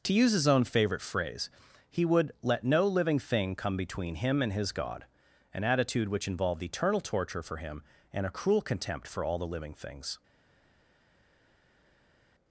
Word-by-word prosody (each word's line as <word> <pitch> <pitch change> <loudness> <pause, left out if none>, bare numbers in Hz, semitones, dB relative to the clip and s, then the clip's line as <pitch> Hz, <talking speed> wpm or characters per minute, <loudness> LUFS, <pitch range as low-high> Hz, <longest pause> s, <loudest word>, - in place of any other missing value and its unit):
To 190 - +2
use 240 +4 +7
his 180 -9 +4
own 135 -3 +7
favourite 105 -6 +2
phrase, - - -3 0.4
he 170 - 0
would 165 -3 +4
let 120 0 +1
no 155 +10 +5
living 175 -6 +3
thing 100 -7 -1
come 100 0 -2
between 90 -2 -5
him 130 - +1
and 120 -5 +1
his 100 -1 -1
God; - - -6 0.5
an 95 - -5
attitude 125 -2 +2
which 100 -1 -2
involved 90 -3 -1
eternal 175 - 0
torture - - -3
for 80 - -8
him 80 -1 -10 0.3
and 100 -1 -3
a 95 - -4
cruel 205 - +2
contempt - - -4
for - - -5
all 85 - -1
the 90 0 -5
living 80 -3 -8
things. 70 -1 -8
110 Hz, 170 wpm, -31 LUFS, 90-150 Hz, 0.5 s, use